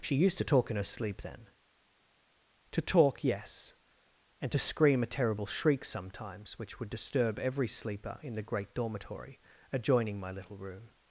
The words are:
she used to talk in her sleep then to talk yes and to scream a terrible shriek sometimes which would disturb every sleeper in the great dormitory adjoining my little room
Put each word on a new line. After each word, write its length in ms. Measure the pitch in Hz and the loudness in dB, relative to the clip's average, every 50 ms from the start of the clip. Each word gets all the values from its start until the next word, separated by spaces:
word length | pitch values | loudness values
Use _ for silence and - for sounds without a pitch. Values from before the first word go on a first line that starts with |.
| - | 0
she 120 | - 143 | 2 4
used 240 | 135 175 190 - - | 4 4 4 4 2
to 40 | - | 2
talk 280 | - 151 131 - - | 4 4 4 4 2
in 60 | 110 | -2
her 60 | 104 101 | -2 -2
sleep 380 | - - - 120 107 98 - | -4 -4 -2 -4 -4 -4 -6
then 300 | - 82 - - 110 - _ _ _ _ _ _ _ _ _ _ _ _ _ _ _ _ _ _ _ _ _ _ _ _ - | -8 -10 -12 -12 -18 -20 _ _ _ _ _ _ _ _ _ _ _ _ _ _ _ _ _ _ _ _ _ _ _ _ -4
to 100 | - - | -2 -2
talk 400 | - - 180 151 139 - - - | 4 6 8 6 6 4 2 0
yes 500 | 135 101 101 - - - - - - - _ _ _ _ _ _ _ _ _ _ _ _ _ | 0 0 0 -4 -6 -6 -6 -6 -8 -12 _ _ _ _ _ _ _ _ _ _ _ _ _
and 120 | 147 120 | -4 0
to 80 | - 143 | 2 2
scream 420 | - - - - 156 147 139 123 | 2 2 4 6 6 6 6 4
a 60 | 120 | 2
terrible 400 | - - - 131 113 107 107 104 | -2 0 0 2 2 2 0 -2
shriek 360 | - - - - 160 143 131 - | -4 -4 2 4 4 2 4 0
sometimes 760 | - - 104 92 92 - - 113 101 92 98 107 - - - | -4 -4 -4 -6 -8 -12 -10 -10 -10 -10 -10 -12 -12 -8 -8
which 200 | 113 - - - | -10 -10 -8 -10
would 120 | 117 104 | -8 -8
disturb 480 | 117 - - - - 135 120 113 104 - | -4 -4 -4 0 2 2 2 2 0 -2
every 280 | - 131 131 139 131 | -4 -4 0 0 -2
sleeper 520 | 110 - - - 113 104 101 - 107 98 - | -2 -2 -4 -4 -4 -6 -6 -8 -10 -10 -8
in 120 | - 139 110 | -10 -8 -6
the 100 | 107 107 | -6 -4
great 320 | - - 104 101 - _ | -2 -4 -4 -4 -4 _
dormitory 680 | 120 117 113 107 104 - - 107 - - 135 135 _ _ - - - - _ - | -2 -2 -2 -4 -6 -8 -10 -10 -10 -10 -14 -16 _ _ -20 -20 -20 -10 _ -6
adjoining 460 | 127 110 - 131 120 113 110 101 101 | -2 4 4 4 4 4 0 -4 -6
my 120 | 95 92 | -6 -6
little 280 | 95 95 90 - 101 98 | -8 -8 -10 -12 -14 -12
room 320 | 98 95 92 98 117 110 _ _ _ _ | -10 -12 -12 -12 -16 -20 _ _ _ _